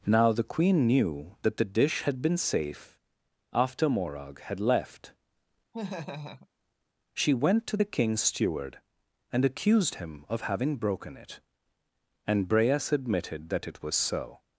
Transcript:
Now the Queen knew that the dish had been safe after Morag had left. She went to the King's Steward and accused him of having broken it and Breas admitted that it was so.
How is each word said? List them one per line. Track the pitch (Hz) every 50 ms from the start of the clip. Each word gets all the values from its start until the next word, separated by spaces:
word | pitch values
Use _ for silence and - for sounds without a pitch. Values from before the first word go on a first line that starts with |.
| _
Now | 104 110 113 117 117
the | 110 113 110
Queen | - - - 170 190 190 165 127
knew | 113 127 139 110 85 76 71 73 87 - _ -
that | 110 -
the | - 113
dish | 98 98 110 131 156 - - -
had | 147 135 127 131
been | 160 175
safe | 170 - - - 87 76 73 71 - - - _ _ _ _ _ _ _ _ _ _ _ _ -
after | 117 127 127 - - 160
Morag | 147 127 101 90 78 71 71 69 71 71 -
had | - - 101 92
left. | 104 117 127 101 73 - - - - - _ _ _ _ _ _ _ _ _ _ _ _ _ 226 214 180 196 170 147 147 139 151 143 123 101 131 - _ _ _ _ _ _ _ _ _ _ _ _ _ _
She | - - 151
went | 139 120 131 170 208 226 - -
to | -
the | 196 208
King's | - - - 117 110 110 110
Steward | - - - - 113 92 80 71 69 67 - - _ _ _ _ _ _ _ _ _ _
and | - 123 131
accused | 131 131 - - 208 220 226 180 - -
him | - 90 80 78 71 71 -
of | 110 117
having | - - 101 92 123 151 147 113
broken | 110 104 98 90 - 82 69
it | 62 57 - - - _ _ _ _ _ _ _ _ _ _ _ _ _ _ _ _ _
and | - 107 104 95 92
Breas | 110 110 113 123 139 147 - -
admitted | 151 139 131 123 101 87 - - - 76 78 82
that | 95 87 -
it | 85 78 -
was | - 76 -
so. | - - - 98 80 64 58 62 - _ _ _